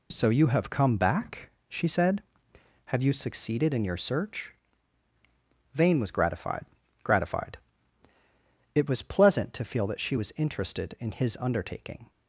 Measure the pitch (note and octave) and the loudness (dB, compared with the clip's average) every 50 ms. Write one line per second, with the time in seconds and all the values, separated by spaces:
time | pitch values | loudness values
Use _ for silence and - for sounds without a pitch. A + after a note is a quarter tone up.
0 | _ _ - - - A2 A2+ C3+ D#3+ C3 A#2+ C3 F#2+ - - - C#3 C3 A2+ F2+ | _ _ -4 2 2 4 6 6 4 4 4 0 0 -2 0 2 2 2 4 4
1 | F#2 F#2 C3 G#3 - - - - - - _ _ _ _ - - - E3 - - | 2 2 2 0 -2 -6 -12 -18 -18 -20 _ _ _ _ -6 -4 -2 0 2 2
2 | F3 F#3 G3 G3+ _ _ _ _ _ _ _ - _ _ _ _ _ - - A#2+ | 2 2 0 -2 _ _ _ _ _ _ _ -20 _ _ _ _ _ -2 0 2
3 | C3 C#3 C#3 - - A#2+ - - - - A2+ A#2 D3+ D#3+ C#3+ A#2 G#2+ F#2 F2 F2 | 2 2 0 0 -4 -4 -2 -2 -2 0 0 0 0 0 2 0 0 0 -2 -4
4 | - - A#2+ D3+ G3+ G#3+ - - - - - _ _ _ _ _ _ _ _ _ | -4 -4 -2 -2 -4 -4 -8 -12 -12 -12 -18 _ _ _ _ _ _ _ _ _
5 | _ _ _ _ _ _ _ _ _ _ _ _ _ _ - C#3+ E3 F3+ F3 C#3+ | _ _ _ _ _ _ _ _ _ _ _ _ _ _ 0 2 4 4 4 2
6 | G#2+ F#2+ - - E2+ E2+ F2+ - - - - - - _ _ _ _ _ _ _ | 0 -2 2 2 2 2 0 -4 -6 -6 -6 -6 -8 _ _ _ _ _ _ _
7 | _ - A2 F#2+ D#2+ - - - - - - - _ _ _ _ _ _ _ _ | _ 2 2 2 2 0 -4 -6 -6 -6 -14 -20 _ _ _ _ _ _ _ _
8 | _ _ _ _ _ _ _ _ _ _ _ _ _ _ _ D3+ C#3+ C#3+ C3 - | _ _ _ _ _ _ _ _ _ _ _ _ _ _ _ 0 2 2 -2 -2
9 | - _ - - G3 G3+ F#3+ - G2+ - - - - - - B2 G2+ G2 G2+ - | -2 _ 4 6 6 6 6 4 -4 -4 -6 -10 -10 -4 -2 -2 -2 -2 -2 -6
10 | - - C#3 A#2+ G#2 - - - D3+ D3+ - - F#2+ - - - F#2+ - - _ | -4 -2 -2 -2 -2 -4 -2 -2 -2 -2 -2 -4 -4 -4 -4 -6 -6 -6 -8 _
11 | B2 A2 - - C3 A#2 - - B2 B2+ A#2+ G#2+ - - - - _ - - - | -8 -8 -2 -2 -2 -2 0 -2 -2 -2 -2 -2 -4 -4 -10 -12 _ -14 -14 -14
12 | A#2 - _ _ _ | -16 -20 _ _ _